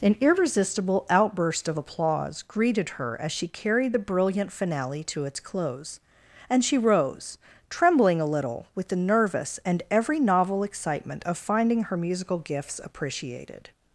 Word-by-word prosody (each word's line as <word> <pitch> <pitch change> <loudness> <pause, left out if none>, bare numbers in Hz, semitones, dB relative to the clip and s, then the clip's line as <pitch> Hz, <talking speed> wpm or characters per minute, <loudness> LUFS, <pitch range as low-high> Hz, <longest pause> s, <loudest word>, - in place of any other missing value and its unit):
An 205 +1 +6
irresistible 210 - +3
outburst 180 -4 +3
of 160 -2 -2
applause 160 0 -3
greeted 220 -4 0
her 120 -4 -6
as 155 +1 -4
she 175 +3 -3
carried 235 +7 0
the 245 - +3
brilliant 195 -1 0
finale 150 -6 -4
to 150 -2 -4
its 140 0 -7
close, 155 -5 -6 0.5
and 255 0 +3
she 275 +2 +3
rose, 225 -4 +1 0.3
trembling 245 - +5
a - - +1
little 145 -6 -3
with 185 -1 -6
the 190 - -1
nervous 205 +3 +1
and 175 -1 0
every 230 +9 +2
novel 195 -4 +3
excitement 165 -7 -5
of 175 -1 -3
finding 230 +2 +1
her 190 - -5
musical 180 +1 -3
gifts 145 -3 -6
appreciated. 135 -3 -9
185 Hz, 150 wpm, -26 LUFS, 160-215 Hz, 0.5 s, An